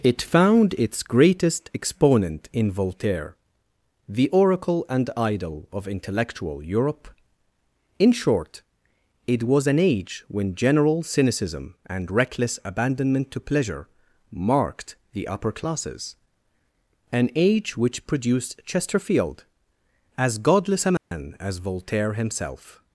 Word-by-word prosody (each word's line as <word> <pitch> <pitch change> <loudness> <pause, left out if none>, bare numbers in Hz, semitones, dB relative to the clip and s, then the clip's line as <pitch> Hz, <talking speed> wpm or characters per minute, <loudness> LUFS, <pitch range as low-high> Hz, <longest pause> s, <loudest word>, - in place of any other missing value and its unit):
It 125 -2 +4
found 200 +4 +5
its 115 -2 -1
greatest 165 +5 +4
exponent 100 - +2
in 110 -3 0
Voltaire, 95 -3 -4 0.7
the 125 +8 +2
oracle 185 -2 +3
and 130 -1 -1
idol 95 -9 -3
of 100 -1 -8
intellectual 95 -6 -5
Europe. 125 - -2 0.9
In 220 +6 +7
short, 235 - -1 0.6
it 120 -1 0
was 140 +4 +3
an 145 +3 +4
age 120 - 0
when 100 -2 -4
general 150 - +3
cynicism 115 - -1
and 95 0 -7
reckless 120 +2 0
abandonment 135 +6 -1
to 130 - -7
pleasure 115 - -3 0.4
marked - - -1 0.2
the - - -6
upper 100 +3 -4
classes; 160 +5 -6 0.9
an 120 0 +2
age 200 - +2
which 120 +1 -1
produced 125 -3 -1
Chesterfield, 185 +2 -1 0.7
as 130 -4 +1
godless 195 - +3
a 185 - +4
man 85 - -5
as 95 0 -6
Voltaire 95 +4 -3
himself. 110 +1 -6
120 Hz, 115 wpm, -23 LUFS, 100-155 Hz, 0.9 s, In